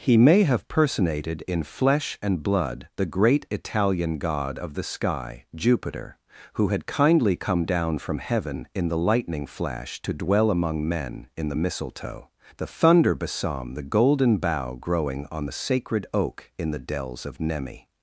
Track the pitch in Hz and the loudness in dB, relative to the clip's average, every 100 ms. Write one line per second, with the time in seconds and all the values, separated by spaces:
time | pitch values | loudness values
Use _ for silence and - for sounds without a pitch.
0 | - 113 127 196 165 120 _ - 151 - | 6 8 8 8 4 0 _ 0 0 2
1 | 87 76 73 80 - 85 76 - 131 147 | 0 0 -4 -6 -2 -2 -2 0 2 2
2 | - - 104 90 76 98 71 62 - - | -2 -6 -2 0 2 0 0 -6 -12 -4
3 | 92 80 110 143 - 101 - 110 101 92 | -4 2 2 2 -2 -8 -4 0 2 2
4 | 85 78 82 73 69 69 87 76 - - | 0 -2 -2 -2 -4 -6 -6 -6 -8 -4
5 | 95 73 58 58 _ 80 110 123 - 65 | -2 -2 -6 -12 _ -2 2 2 0 -8
6 | 53 - _ - - - 98 98 - - | -12 -18 _ -20 -10 0 0 0 -2 2
7 | 147 165 110 90 - 87 82 87 82 76 | 4 6 4 0 0 0 2 0 0 -2
8 | - 73 - 117 73 69 62 98 85 82 | -2 -6 -2 -2 -2 -8 -6 -4 -2 0
9 | 90 117 95 78 73 - 80 60 - - | 2 0 -2 -6 -6 -6 -6 -6 -10 -8
10 | - 76 82 101 110 87 85 78 78 82 | -6 -4 0 2 4 2 0 0 -2 -2
11 | 65 57 64 - 76 71 87 - 69 - | -4 -10 -12 -6 -4 0 -2 -2 -8 -8
12 | 65 53 - _ - - - - 165 170 | -10 -12 -16 _ -20 -10 -10 2 6 6
13 | 120 76 82 - 87 69 62 65 69 104 | 6 2 -4 -4 -4 -4 -6 -8 -2 2
14 | 127 143 127 101 87 78 64 64 82 87 | 4 4 2 2 2 -2 -4 -8 -2 0
15 | 73 67 71 78 71 - - 131 - 107 | 0 -4 -6 -6 -6 -8 -2 -4 -2 -4
16 | - 107 76 - - - 80 73 62 73 | -2 -2 -2 -4 -18 -4 -4 -4 -4 -6
17 | 65 62 71 69 80 78 64 53 _ _ | -6 -8 -10 -4 -2 -2 -6 -12 _ _